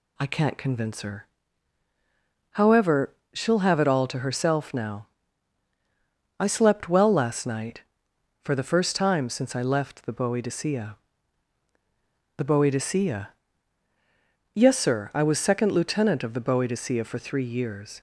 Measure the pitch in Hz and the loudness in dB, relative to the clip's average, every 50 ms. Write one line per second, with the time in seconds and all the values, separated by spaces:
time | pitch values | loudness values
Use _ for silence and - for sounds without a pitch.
0 | _ _ _ _ 143 139 - - 156 131 - - - 139 127 113 113 110 107 - | _ _ _ _ -6 -6 -2 0 0 -2 -2 -4 -6 -4 -4 -4 -4 -6 -6 -8
1 | - 104 101 104 - _ _ _ _ _ _ _ _ _ _ _ _ _ _ _ | -10 -10 -12 -12 -18 _ _ _ _ _ _ _ _ _ _ _ _ _ _ _
2 | _ _ _ _ _ _ _ _ _ _ _ - 208 214 226 233 208 170 151 139 | _ _ _ _ _ _ _ _ _ _ _ 4 6 6 6 6 6 4 2 2
3 | 135 - _ _ _ _ _ - - - 226 214 180 196 175 147 151 139 131 131 | 0 -2 _ _ _ _ _ -6 0 0 0 2 4 2 4 4 4 4 4 2
4 | 131 127 - 131 123 131 123 - - 165 160 151 143 - - 127 110 107 104 101 | 2 0 -4 -6 -6 -4 -4 -2 0 0 0 0 -2 -4 -6 -6 -4 -6 -8 -10
5 | 107 _ _ _ _ _ _ _ _ _ _ _ _ _ _ _ _ _ _ _ | -12 _ _ _ _ _ _ _ _ _ _ _ _ _ _ _ _ _ _ _
6 | _ _ _ _ _ _ _ _ 190 202 - - 226 214 202 208 - 175 170 185 | _ _ _ _ _ _ _ _ -2 -2 2 4 4 4 4 2 -2 0 2 4
7 | 202 220 208 156 123 117 - - - 127 113 110 110 117 - - _ _ _ _ | 4 4 4 2 0 0 -4 -6 -8 -6 -6 -6 -8 -10 -12 -16 _ _ _ _
8 | _ _ _ _ _ _ _ _ _ - 143 127 127 - 170 175 185 - - - | _ _ _ _ _ _ _ _ _ -4 -2 -2 0 0 0 0 0 0 -2 0
9 | 196 196 190 156 131 120 - - 135 - - 127 123 127 135 139 135 - - - | 0 0 2 0 -2 -4 -6 -6 -8 -6 -4 -4 -2 0 0 -2 -2 -4 -12 -12
10 | _ - 113 - 127 120 120 123 113 123 - - - 151 143 123 107 107 104 _ | _ -10 -6 -4 -4 -2 -2 -4 -6 -6 -10 -6 -6 -4 -4 -4 -6 -10 -12 _
11 | _ _ _ _ _ _ _ _ _ _ _ _ _ _ _ _ _ _ _ _ | _ _ _ _ _ _ _ _ _ _ _ _ _ _ _ _ _ _ _ _
12 | _ _ _ _ _ _ _ - 143 135 151 147 147 143 135 139 - - - 190 | _ _ _ _ _ _ _ -8 -2 2 2 4 4 4 2 0 -2 0 0 0
13 | 202 180 117 101 98 - _ _ _ _ _ _ _ _ _ _ _ _ _ _ | 0 0 -2 -6 -8 -12 _ _ _ _ _ _ _ _ _ _ _ _ _ _
14 | _ _ _ _ _ _ _ _ _ _ _ 202 233 262 269 - - 160 123 107 | _ _ _ _ _ _ _ _ _ _ _ 6 6 6 6 4 0 0 0 0
15 | 101 107 - 143 151 151 151 - - - 196 - 220 202 - 170 170 - - 208 | -4 -4 -2 0 2 2 2 0 2 0 2 2 2 2 2 0 0 0 0 0
16 | 214 220 170 135 - 117 113 127 117 - 127 127 127 117 120 113 - - 131 117 | 0 0 0 -2 -4 -6 -6 -4 -2 0 0 0 0 -2 -4 -8 -4 -4 -4 -4
17 | 110 - - 123 - - - 139 127 120 117 123 123 113 104 101 104 - - - | -4 -4 -8 -10 -8 -6 -6 -4 -4 -4 -4 -4 -4 -4 -6 -12 -14 -18 -18 -20